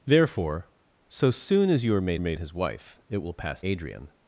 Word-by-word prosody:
Therefore, 100 - +3 0.4
so 135 - +3
soon 195 +10 +3
as 150 -8 +4
you 115 -2 +3
are 100 - +3
made 90 -2 -1
made 85 -2 -3
his 85 -1 -10
wife 90 +1 -5
it 100 - -3
will 85 -2 -7
pass - - -7
Adrian. 90 -6 -6
95 Hz, 195 wpm, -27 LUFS, 85-135 Hz, 0.4 s, as